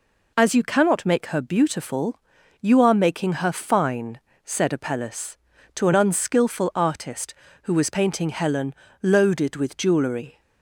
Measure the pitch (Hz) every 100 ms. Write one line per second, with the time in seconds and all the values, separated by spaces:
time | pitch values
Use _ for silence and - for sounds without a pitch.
0 | _ _ _ - 226 247 - - 330 262
1 | 180 175 - 156 127 190 294 - - 131
2 | 175 - _ _ _ _ 202 254 240 214
3 | 180 - 185 160 180 - - 214 143 123
4 | 117 117 _ _ - - 165 143 - 131
5 | 117 - - - _ _ _ - 190 190
6 | 202 175 - 247 240 - 185 - 170 151
7 | - 120 - - - _ - 165 151 -
8 | 196 - 170 - 165 139 135 - _ _
9 | 190 202 196 175 143 143 135 - 190 165
10 | 131 120 135 _ _ _